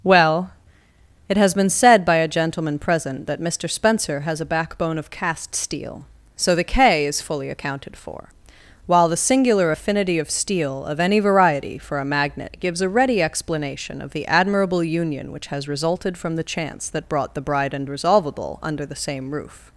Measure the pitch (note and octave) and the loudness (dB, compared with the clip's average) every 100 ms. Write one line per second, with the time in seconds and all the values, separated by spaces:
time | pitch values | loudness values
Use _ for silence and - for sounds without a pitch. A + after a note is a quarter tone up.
0 | F#3 F#3 D#3+ D#3+ F#3 - _ _ _ _ | 6 6 6 2 -2 -12 _ _ _ _
1 | _ _ - G3+ G3 G3 G3 - B3 G#3+ | _ _ -2 4 4 4 0 6 8 8
2 | F3 E3 D#3+ E3 E3 E3 D#3+ D3 - E3 | 6 2 2 0 0 -2 -4 -4 0 0
3 | C#3+ C3 D#3+ C#3+ E3+ - E3+ - A3 A3 | -2 -8 -8 -4 -4 -4 -6 0 2 2
4 | - C#3+ D3+ D#3 D#3 D#3+ D#3+ - E3+ D#3+ | -2 -4 -4 -6 -2 -2 -4 -4 -4 -4
5 | D3 - F3+ D#3 - - - D3 - - | -8 -6 -4 -4 -6 -6 -6 -8 -10 -14
6 | C#3 - _ - - F3 F3 B3 C4 D#3+ | -18 -20 _ -4 0 0 2 6 6 6
7 | C#3+ D3+ - D3 C3+ C#3 C#3+ C#3 - - | 0 -4 -6 -6 -6 -6 -6 -6 -10 -16
8 | - - - - - - - - - F3 | -14 -14 -18 -20 -20 -20 -20 -18 2 4
9 | E3+ F3 - C4 B3+ G3+ E3+ D#3 - G3+ | 6 2 2 4 4 4 2 0 0 0
10 | F#3 E3+ D3 - - F#3 C#3+ C3+ D3 D3 | 0 -2 -2 -4 -2 -2 -2 -4 -6 0
11 | F3 G#3+ G3+ G3 F3+ C#3+ - - - C#3+ | 2 4 4 6 6 4 -6 -12 -6 -6
12 | C#3 C#3+ C#3+ C#3+ - - F3+ E3+ F#3 G#3+ | -2 -2 -2 -4 -14 -6 -6 -2 0 2
13 | C4 A3 D#3 - - D#3 C#3+ C3+ - C#3+ | 2 2 0 -4 -4 -4 -4 -8 -12 -12
14 | C#3+ D#3 - E3 F#3 G3 F#3+ F3+ E3 E3 | -8 -8 2 2 4 2 2 0 0 -2
15 | E3 C3+ - D3 - C#3+ C#3 C#3+ D#3+ F3+ | -2 -4 -8 -14 -8 -8 -6 -4 -2 -2
16 | F#3+ F3 E3+ E3 D#3+ - D3+ - - D#3 | -4 -6 -6 -4 -4 -6 -8 -8 -8 -8
17 | - D3+ C3 D3 C#3 C#3+ C#3 C#3 C#3 C#3 | -4 -4 -4 -6 -2 -2 -2 -4 -8 -4
18 | E3+ G#3 D3+ - D#2+ - D#3 D3 C#3+ C#3 | 4 4 2 -6 -10 -6 -6 -6 -8 -8
19 | - C3+ C3 D3 - - - | -8 -6 -6 -8 -10 -18 -20